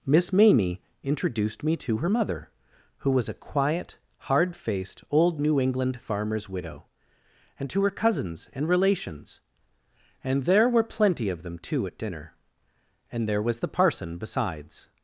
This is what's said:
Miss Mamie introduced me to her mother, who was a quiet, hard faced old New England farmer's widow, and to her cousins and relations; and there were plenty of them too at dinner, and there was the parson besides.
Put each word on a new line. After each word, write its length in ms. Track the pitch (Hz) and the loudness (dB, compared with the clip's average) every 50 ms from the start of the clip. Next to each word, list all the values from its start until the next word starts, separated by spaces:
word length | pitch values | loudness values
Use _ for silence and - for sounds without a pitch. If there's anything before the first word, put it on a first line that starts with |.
| _ | _
Miss 300 | 135 139 175 180 - - | 4 4 4 4 2 4
Mamie 480 | 190 220 220 165 117 95 87 87 - _ _ _ _ - | 6 8 8 8 6 4 2 -2 -6 _ _ _ _ -4
introduced 600 | 135 147 - - 170 113 110 104 107 - - - | -4 -2 0 -2 -2 0 0 -2 -2 -2 -4 -2
me 140 | 151 165 | -2 -2
to 200 | 160 - - 110 | -2 -2 -4 -2
her 120 | 110 139 | -2 0
mother, 440 | 180 208 247 202 104 87 78 80 _ _ _ _ _ _ _ _ _ _ _ | 0 0 0 0 -2 -4 -6 -8 _ _ _ _ _ _ _ _ _ _ _
who 120 | - 139 | -2 2
was 160 | 131 131 117 - | 2 2 0 -2
a 40 | |
quiet, 640 | 101 _ - - - 143 135 147 160 175 180 - - _ _ _ _ _ | -6 _ -12 -6 -2 -2 0 0 -2 -4 -6 -10 -18 _ _ _ _ _
hard 360 | - - 135 147 175 180 165 | -4 0 2 2 2 0 -4
faced 480 | - - 117 101 95 95 - - - - _ | -6 -4 -4 -2 -2 -4 -6 -12 -16 -8 _
old 300 | 143 151 170 175 165 147 | 2 4 4 4 2 0
New 180 | 147 151 151 139 | 0 0 2 2
England 400 | 131 131 123 127 131 127 127 117 | 0 0 0 0 -2 -2 -4 -6
farmer's 520 | - - 107 101 107 107 110 107 98 - | -6 -4 -2 -2 -2 -2 -2 -4 -4 -4
widow, 340 | 95 92 82 82 76 73 - _ _ _ _ _ _ _ _ _ _ _ _ _ _ _ | -6 -6 -6 -6 -12 -12 -18 _ _ _ _ _ _ _ _ _ _ _ _ _ _ _
and 120 | 135 135 | -8 -4
to 120 | - 196 | -2 0
her 80 | 196 202 | 0 0
cousins 600 | 196 - 220 226 214 160 110 87 82 90 - - | -2 0 0 2 2 2 -4 -4 -6 -8 -12 -12
and 160 | - 131 147 160 | -6 -4 0 0
relations; 720 | 180 180 190 196 202 - - - 80 71 - - - - _ _ _ _ _ _ _ _ _ _ _ _ _ _ _ _ | 2 2 2 2 0 0 -4 -10 -10 -10 -12 -12 -14 -14 _ _ _ _ _ _ _ _ _ _ _ _ _ _ _ _
and 220 | - 131 131 139 127 | -4 -2 -2 0 2
there 240 | 170 185 208 226 254 | 4 4 4 4 4
were 140 | 233 233 | 4 2
plenty 480 | 226 226 - - 214 202 180 - 113 98 | 0 0 0 2 2 2 2 0 -2 -2
of 120 | 90 82 | -2 -4
them 160 | 82 90 85 82 | -6 -8 -10 -8
too 280 | - - 156 135 101 | -6 -4 -2 -2 -2
at 120 | 90 _ | -2 _
dinner, 380 | - 113 107 87 78 76 78 _ _ _ _ _ _ _ _ _ _ _ _ _ _ _ _ | -6 -6 -6 -6 -8 -12 -14 _ _ _ _ _ _ _ _ _ _ _ _ _ _ _ _
and 200 | - 117 113 104 | -4 -4 0 0
there 140 | 104 104 107 | 0 2 2
was 180 | 120 113 - | 0 -2 -2
the 80 | - - | -4 -4
parson 480 | - - 190 170 - - 92 85 85 | 2 2 2 2 2 -2 -6 -8 -6
besides. 720 | 87 110 - - 135 117 95 80 76 73 - - - - _ _ _ | -8 -8 -4 -2 -2 -2 -2 -4 -8 -12 -12 -14 -16 -16 _ _ _